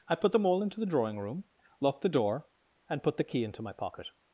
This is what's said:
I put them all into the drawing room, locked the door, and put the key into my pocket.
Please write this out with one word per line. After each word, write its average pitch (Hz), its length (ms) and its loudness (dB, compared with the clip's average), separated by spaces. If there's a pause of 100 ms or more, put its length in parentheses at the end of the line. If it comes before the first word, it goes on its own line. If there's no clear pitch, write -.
I 170 80 2
put 196 180 2
them 214 140 4
all 185 180 4
into 208 160 -4
the 220 60 -2
drawing 113 340 0
room, 113 240 -6 (380)
locked 139 220 0
the 196 60 2
door, 123 380 0 (400)
and 147 160 -4
put 151 140 0
the 147 100 0
key 123 160 -2
into 110 180 -6
my 101 120 -10
pocket. - 380 -8 (220)